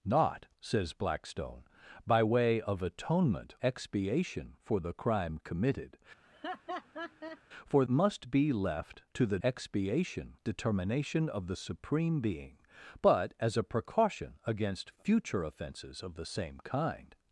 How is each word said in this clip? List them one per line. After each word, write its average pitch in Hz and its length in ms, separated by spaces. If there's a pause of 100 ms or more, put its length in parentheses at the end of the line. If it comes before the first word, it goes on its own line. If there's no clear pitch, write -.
"Not," 123 440 (120)
says 95 340
Blackstone, 76 680 (440)
"by 113 160
way 113 360
of 101 220
atonement 104 800
expiation 101 1000
for 107 180
the 87 140
crime 87 460
committed, - 600 (1700)
for 139 220
must 135 440
be 143 220
left 90 500 (100)
to 123 140
the 95 140
expiation 117 1000
determination 117 880
of 98 160
the 90 100
Supreme 156 640
Being, 80 380 (440)
but 98 360
as 113 180
a 113 60
precaution - 840
against 101 420
future 202 540
offenses - 580
of 90 140
the 80 100
same 76 380
kind.'' - 500 (180)